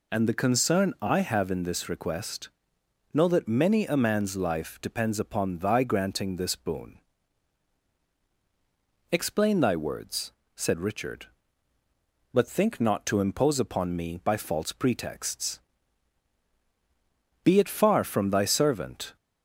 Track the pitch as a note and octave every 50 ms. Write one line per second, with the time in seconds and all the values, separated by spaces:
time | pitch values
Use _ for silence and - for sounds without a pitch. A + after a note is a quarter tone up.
0 | _ _ G#2+ A2 A2+ A2+ A2+ - - B2+ B2 B2 - - D#3+ F#3 G3 F#3 - _
1 | G#2+ G2+ D3 F3 F#3+ - A#2 G#2 F#2+ F#2 F#2 F#2 F2 F2 F2 - - - F2 -
2 | - F2+ D#2+ F2 - - - - - - _ _ _ _ _ _ _ _ _ _
3 | _ _ - C#3+ E3+ F3+ F3 E3 - - A2+ B2 D#3 G3 A3 A3 G3 - D3+ C#3
4 | A#2 A2 G#2+ G#2 G#2 F#2+ F#2 G2 F2+ E2+ E2 D#2+ D#2 - - - - - _ A#2+
5 | A2+ A2 G#2+ G#2+ G2+ _ - G#2+ G2 F#2+ F2+ E2 F2+ G2 A2 B2 C3+ B2 A#2 G2
6 | F#2+ G2 F#2 - G#2 F#2+ F#2 E2+ F2+ F2 - _ _ F2 D#2 C2 A#1 A1 - -
7 | _ _ _ _ _ _ _ _ _ _ _ _ _ _ _ _ _ _ _ _
8 | _ _ _ _ _ _ _ _ _ _ _ _ _ _ _ _ _ _ _ _
9 | _ _ - E3+ - - _ - G#3 G#3+ G#3+ F3+ C#3 G#2+ F2+ E2 D2+ D2+ C2 A1
10 | G#1+ - - - - - _ _ _ _ _ - - - F#2+ E2 F2 G#2+ - -
11 | - C2+ A#1+ - - - _ _ _ _ _ _ _ _ _ _ _ _ _ _
12 | _ _ _ _ _ _ - B2 A#2+ - - - F#3+ A3+ - - A#2 A2 G2+ -
13 | _ - A2 G#2 G2 G2+ - - B2+ D3+ D3 C3+ A2 - - G2+ F2+ F2 F2 F2
14 | E2+ E2+ E2+ F2+ _ G#2 G#2+ G#2+ - - - D#2 E2 - - _ - B2+ A#2 -
15 | - D#2 - - - - - _ - - - - _ _ _ _ _ _ _ _
16 | _ _ _ _ _ _ _ _ _ _ _ _ _ _ _ _ _ _ _ _
17 | _ _ _ _ _ _ _ _ _ E3 F#3 G3+ F#3 - - - G#3+ G#3+ G3 C3
18 | G2 - - G#2+ G2 G2 G2 G2 G#2 G2 - - D3 D3+ B2+ F2+ C#2 B1+ B1 -
19 | - - - _ _ _ _ _